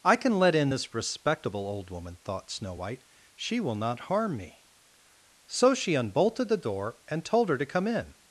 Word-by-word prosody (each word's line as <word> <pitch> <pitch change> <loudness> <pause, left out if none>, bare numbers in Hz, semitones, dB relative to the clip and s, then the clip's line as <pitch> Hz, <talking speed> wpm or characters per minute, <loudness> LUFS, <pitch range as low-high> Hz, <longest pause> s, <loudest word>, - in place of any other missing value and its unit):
"I 225 - +8
can 235 -4 +2
let 180 -3 +7
in 145 -3 +4
this 130 -3 -2
respectable 115 -3 -2
old 100 -2 -7
woman," 85 0 -12
thought - - -8
Snow 90 - -6
white; 110 +9 -9 0.3
"she 235 - -2
will 155 - -2
not 115 +3 -3
harm 215 +4 0
me." - - -15 0.8
So 255 +2 +6
she 240 - +1
unbolted 180 - +2
the 220 - +4
door, 105 - -5
and 155 +1 -4
told 230 +5 +3
her - - +3
to 145 - -1
come 180 +7 -1
in. 225 -3 -2
150 Hz, 195 wpm, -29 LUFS, -, 0.8 s, I